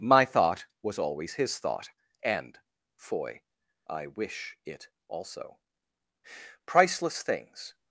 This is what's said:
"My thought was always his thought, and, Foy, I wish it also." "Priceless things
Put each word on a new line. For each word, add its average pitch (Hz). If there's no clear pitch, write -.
"My 131
thought 92
was 104
always 78
his -
thought, -
and, 78
Foy, 69
I 76
wish -
it -
also." -
"Priceless 180
things -